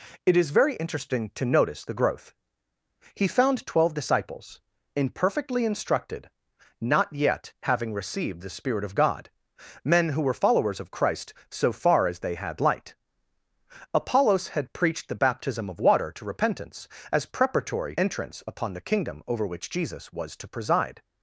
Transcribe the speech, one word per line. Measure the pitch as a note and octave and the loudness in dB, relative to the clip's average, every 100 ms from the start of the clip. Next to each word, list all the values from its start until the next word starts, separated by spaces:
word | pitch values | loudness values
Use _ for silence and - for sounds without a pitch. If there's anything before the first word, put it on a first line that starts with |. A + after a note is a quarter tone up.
| - - | -20 0
It | - | 4
is | F3 D3+ | 4 4
very | E3+ D4 - | 4 2 0
interesting | E3 D3 - B2+ A2 | -4 -6 -2 -2 -2
to | - | -2
notice | B2 D3+ G2+ D2+ | 2 4 4 -2
the | - | -8
growth. | G#2+ A#2 D2+ - _ _ _ _ _ _ _ - | 0 0 0 -14 _ _ _ _ _ _ _ -20
He | - G3 | -2 2
found | - C4 C4+ - | 4 4 2 0
twelve | E3 E3 | 2 2
disciples, | D3+ - B2 - C2 - - _ _ _ | 0 0 0 0 -12 -14 -20 _ _ _
imperfectly | C#3+ C#3 - F#3+ D4 C#4+ B3 | -2 -2 0 0 0 -4 -2
instructed, | A3+ G#3 - C3 - C#2 - _ _ _ _ _ | -2 -4 0 -2 -2 -12 -12 _ _ _ _ _
not | A#2 D3+ - | 0 2 2
yet | C#3+ C#3+ - - _ | 0 0 0 -6 _
having | - A#2+ A2+ | -2 0 0
received | G#2 G2 G3 C#3+ E2+ | -4 -6 -4 -4 -6
the | F#2 | -10
Spirit | - - G#2+ | -8 -4 -4
of | G2 | -2
God, | G2+ D3 C#2+ - _ _ _ - - | 0 0 0 -12 _ _ _ -20 -8
men | C#3 E3+ E3 | 2 2 2
who | C#3+ | 0
were | C#3 | 0
followers | A#2+ G#3+ A3 G#2+ F#2+ | 2 4 4 2 -4
of | F#2 | -10
Christ | - C3 E2 - - _ | 0 0 0 -10 -18 _
so | - B2+ | 0 0
far | A2+ F3 D3+ F2+ | 2 2 4 2
as | F2+ | -2
they | F#2 | -6
had | E2+ F#2 D#2+ | -4 -6 0
light. | D3 G#2 - _ _ _ _ _ _ _ _ - - | 0 0 -8 _ _ _ _ _ _ _ _ -20 -4
Apollos | D3+ - C4+ C4 F#3+ - | -4 2 4 4 2 0
had | D#3+ C3 | -6 -6
preached | - E3+ D#3+ - | -2 -2 -2 -8
the | A2 | 0
baptism | C3 B2 - A#2 G2 | 2 2 -4 -4 -6
of | F2 | 2
water | A#2+ F3+ D#2+ | 4 4 0
to | - | -6
repentance | G#2 G2 A3+ F#3+ C#2+ - - - - | -10 -2 -2 -2 -10 -14 -18 -20 -2
as | D#3 - | -2 -2
preparatory | - C4 C#3 - G#2+ D2+ D#2+ | 0 2 2 -2 -4 -4 -2
entrance | F#3+ - C#2+ - - | -2 -2 -8 -10 -14
upon | - G#2+ | -6 -6
the | F2+ - | -6 -2
Kingdom | G#3+ B2 D2 - | -2 -2 -8 -4
over | A#2 | -2
which | G2+ F2 - | -2 -4 -6
Jesus | F3+ C#3+ D2+ - | -6 -4 -6 -10
was | E2+ D#2+ - | -8 -8 -10
to | - | -12
preside. | B2 A2 F3 D2 - _ _ | -8 0 0 0 -8 _ _